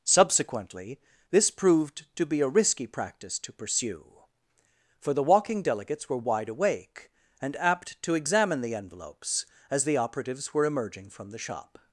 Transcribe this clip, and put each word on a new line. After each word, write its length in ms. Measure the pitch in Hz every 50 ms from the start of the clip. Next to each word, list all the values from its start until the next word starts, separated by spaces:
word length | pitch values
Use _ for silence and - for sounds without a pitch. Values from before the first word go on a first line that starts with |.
| _
Subsequently 960 | - - 175 185 - - - 147 - - 110 98 - - 92 92 107 143 _ _ _ _ _ _ _
this 200 | - 202 214 -
proved 560 | - - 196 185 170 160 156 143 _ - - _ _
to 80 | - 170
be 160 | 147 156 147
a 80 | 143 131
risky 380 | 139 214 214 - - - 127
practice 520 | 107 - 135 107 90 - _ - 92 - -
to 120 | - -
pursue, 720 | - - 110 - - - 127 113 90 76 - - - - - _ _ _ _ _ _ _ _ _ _ _ _ _ _ _
for 140 | - 147
the 100 | 139 143
walking 400 | 139 147 185 208 208 - 226 208
delegates 460 | 170 147 117 104 101 - 147 151 - -
were 80 | 139
wide 320 | 123 113 123 110 110 110 107
awake 640 | 110 135 196 202 139 92 82 _ _ - - _ _ _ _ _ _ _
and 140 | 135 139 143
apt 440 | - 170 175 180 180 - - - _
to 120 | - 175 165
examine 460 | 160 147 139 190 214 214 190 165 131
the 140 | 120 113 113
envelopes 720 | 104 98 87 80 90 82 76 - _ - - - - - _ _ - _ _
as 140 | 139 143 127
the 120 | 151 147
operatives 560 | 131 117 120 - 131 117 123 127 135 139 -
were 120 | - 151 147
emerging 460 | 151 147 139 113 98 - 95 98 101
from 200 | - - 101 98
the 80 | 110 113
shop. 400 | - - 107 78 - _ _ - _ _